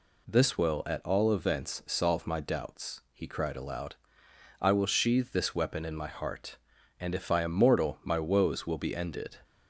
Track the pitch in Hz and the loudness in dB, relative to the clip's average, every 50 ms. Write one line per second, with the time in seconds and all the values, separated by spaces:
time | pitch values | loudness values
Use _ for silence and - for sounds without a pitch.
0 | _ _ _ _ _ - 98 117 135 - - - 85 82 78 71 - - 82 - | _ _ _ _ _ 2 4 4 4 4 2 0 0 0 0 -2 -2 -4 -4 -4
1 | - - 95 101 110 110 107 95 98 95 80 69 - - - - - - - - | 0 0 2 4 4 2 2 2 2 0 0 0 -2 -8 -10 -10 -8 -6 -2 0
2 | 92 85 87 85 - 82 82 80 73 - 80 73 57 - - - - - - - | 2 2 2 0 -2 -4 -4 -4 -2 -4 -4 -4 -6 -10 -14 -12 -12 -12 -12 -14
3 | _ _ _ - 80 73 - - 78 73 71 67 67 69 65 62 69 69 - _ | _ _ _ -12 -12 -8 -4 -4 -4 -4 -4 -8 -8 -8 -6 -8 -8 -10 -12 _
4 | _ _ _ _ _ - - - - - - _ - 95 101 101 98 98 - - | _ _ _ _ _ -20 -20 -20 -20 -20 -10 _ 2 2 4 4 2 2 0 0
5 | - 117 120 127 123 - - 92 87 - - 85 80 78 - 82 80 80 78 78 | 2 2 2 2 0 0 -2 -2 -2 0 -2 -2 -2 -2 -2 -6 -6 -4 -6 -6
6 | 76 76 - - 78 71 - - - - - - _ _ _ _ _ _ _ _ | -6 -8 -8 -6 -6 -6 -6 -8 -14 -18 -18 -18 _ _ _ _ _ _ _ _
7 | 90 90 87 85 - - 92 85 85 85 85 95 113 131 127 85 80 73 71 - | -4 -4 -4 -4 0 2 2 2 2 0 4 6 6 6 6 4 2 -2 -2 -6
8 | - - 85 82 80 80 98 101 95 82 80 - - 82 82 - - 76 - 82 | -2 0 0 0 2 4 4 4 4 4 2 -2 -4 -4 -4 -2 -2 -4 -4 -4
9 | 87 85 76 - - - - - - _ _ _ _ | -4 -4 -6 -6 -8 -8 -12 -18 -20 _ _ _ _